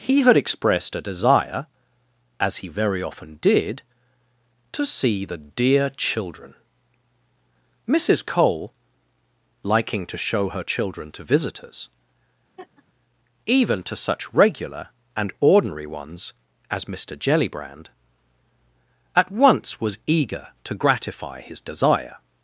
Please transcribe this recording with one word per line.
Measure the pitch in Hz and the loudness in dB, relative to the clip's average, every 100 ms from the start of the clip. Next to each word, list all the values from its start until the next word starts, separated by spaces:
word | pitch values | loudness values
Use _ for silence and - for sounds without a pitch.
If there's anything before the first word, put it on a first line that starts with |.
He | - 277 | 2 4
had | 254 | 6
expressed | 175 - - 110 90 - | 6 4 0 2 2 0
a | 90 | -6
desire, | 90 90 117 135 65 95 151 _ _ _ _ _ _ _ | -6 0 4 4 2 -6 -8 _ _ _ _ _ _ _
as | 98 - | -2 -2
he | 90 | -8
very | 82 107 95 | -2 -2 0
often | 87 - 78 78 | -4 -8 -16 -2
did, | 190 220 85 127 _ _ _ _ _ _ _ _ _ | 2 2 0 -8 _ _ _ _ _ _ _ _ _
to | - | -6
see | 285 - 127 101 | -4 0 0 -2
the | 92 87 | -6 -10
"dear | 73 - 123 139 139 | -10 -2 2 2 0
children." | 135 - - 92 80 - - _ _ _ _ _ _ _ _ _ _ _ _ | -4 -4 -4 -6 -10 -20 -20 _ _ _ _ _ _ _ _ _ _ _ _
Missus | - 320 - 156 | -2 0 4 2
Cole, | - - 135 80 98 _ _ _ _ _ _ _ _ _ | 2 2 2 2 -8 _ _ _ _ _ _ _ _ _
liking | 101 113 113 107 87 | 0 0 0 -6 -6
to | 110 | -6
show | - 107 98 | -2 -2 -2
her | 95 | -4
children | - - 101 85 78 | -6 -4 -4 -6 -12
to | - 82 | -14 0
visitors, | 147 131 - - - - _ _ _ _ _ _ - - _ _ _ _ _ _ _ - | 0 0 -8 -12 -12 -12 _ _ _ _ _ _ -20 -20 _ _ _ _ _ _ _ 0
even | 262 202 101 | 2 4 0
to | - 104 | -2 -2
such | - 90 - | -2 -2 0
regular | 127 208 156 76 71 - _ _ - | 4 4 4 -10 -10 -14 _ _ -4
and | 101 - | -4 2
ordinary | 147 196 123 76 76 | 4 4 2 -6 -8
ones | 76 71 87 - _ _ _ _ | -10 -10 -10 -10 _ _ _ _
as | 98 - | -6 -6
Mister | 95 - | -8 -8
Jellybrand, | 76 - 156 107 73 69 71 - _ _ _ _ _ _ _ _ _ _ _ _ | -4 0 0 0 -6 -12 -16 -20 _ _ _ _ _ _ _ _ _ _ _ _
at | 175 180 | 0 0
once | 202 269 131 - - | 4 6 6 0 -4
was | 110 101 | -4 -4
eager | - 165 123 71 - _ | 0 0 0 -4 -10 _
to | - | -10
gratify | 98 139 127 - - 73 65 | 0 2 2 -2 -8 -12 -12
his | - - | -12 -12
desire. | - 78 139 104 62 - _ _ | -10 0 2 2 -2 -16 _ _